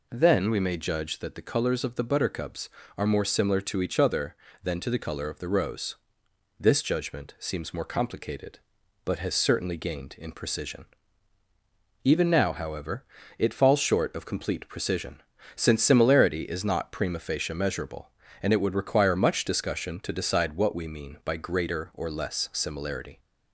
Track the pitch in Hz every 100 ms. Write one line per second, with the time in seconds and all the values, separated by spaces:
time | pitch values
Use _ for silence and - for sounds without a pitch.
0 | _ 120 165 113 101 110 92 87 85 80
1 | 78 - 82 - - 120 123 127 123 120
2 | 120 143 120 - 71 - - - - -
3 | 104 104 101 - 101 98 - 95 90 -
4 | 139 78 73 _ - - 90 87 120 120
5 | - 73 76 76 87 98 73 57 - -
6 | _ _ _ _ _ _ 98 143 - 82
7 | 76 73 73 - - 87 80 85 80 -
8 | 123 78 - 71 - - _ _ _ _
9 | - 85 85 - - 123 90 85 85 73
10 | 67 - 80 - - - 73 - - _
11 | _ _ _ _ _ _ _ _ _ _
12 | 131 156 170 160 92 80 80 76 73 120
13 | _ - - - 110 - 135 143 - 92
14 | 78 87 - 101 - 82 - - - 90
15 | - - _ _ - - - 113 - 127
16 | 120 139 95 76 - 90 104 87 - -
17 | 92 85 - 78 - 82 98 87 73 -
18 | - _ - - 101 107 98 98 - 110
19 | 98 90 123 - - 90 - 78 - 85
20 | - 85 - 92 82 78 104 85 80 78
21 | 69 - - 82 78 90 85 85 80 -
22 | 82 78 71 - - - 82 73 73 67
23 | - - _ _ _